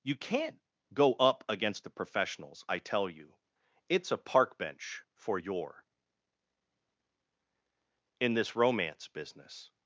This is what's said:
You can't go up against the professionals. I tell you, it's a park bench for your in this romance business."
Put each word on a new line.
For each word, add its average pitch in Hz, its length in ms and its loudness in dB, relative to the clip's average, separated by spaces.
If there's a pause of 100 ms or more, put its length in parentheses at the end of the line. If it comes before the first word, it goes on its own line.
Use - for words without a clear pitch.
You 135 120 -4
can't 285 420 -4 (360)
go 135 200 6
up 131 340 4
against 107 360 -2
the - 60 -16
professionals. - 760 -6
I 92 120 -2
tell 101 300 -2
you, 78 260 -16 (540)
it's 180 220 0
a 120 60 2
park - 420 2
bench - 460 -10 (100)
for 101 240 -4
your 87 500 -6 (2250)
in 120 140 2
this 113 220 0
romance 113 520 2
business." - 640 -16 (140)